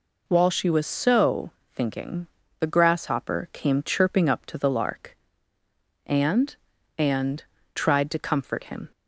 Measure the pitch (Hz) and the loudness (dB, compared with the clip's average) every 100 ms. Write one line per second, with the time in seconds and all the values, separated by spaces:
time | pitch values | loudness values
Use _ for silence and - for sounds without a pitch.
0 | _ _ _ 175 180 - 180 156 156 - | _ _ _ 2 2 2 0 0 -2 -2
1 | 254 240 147 - - _ _ - 117 - | 2 4 4 0 -8 _ _ -6 -4 -4
2 | 57 175 175 _ _ _ 156 170 170 170 | -8 -8 -10 _ _ _ -2 4 4 2
3 | - 127 - 170 175 - 143 139 - - | -2 -4 -2 -4 -4 -4 0 0 -2 0
4 | 185 190 160 117 - 147 139 120 101 - | 2 2 2 0 -6 -4 -2 0 -4 -8
5 | - _ _ _ _ _ _ _ _ _ | -20 _ _ _ _ _ _ _ _ _
6 | - 143 143 208 285 - _ _ _ - | -4 0 2 0 -2 -6 _ _ _ -2
7 | 147 135 135 143 - _ _ - - 143 | 0 0 -2 -4 -10 _ _ -2 0 2
8 | 147 160 - 143 - - - - 156 _ | 0 -6 -2 -2 -2 -8 -8 -12 -14 _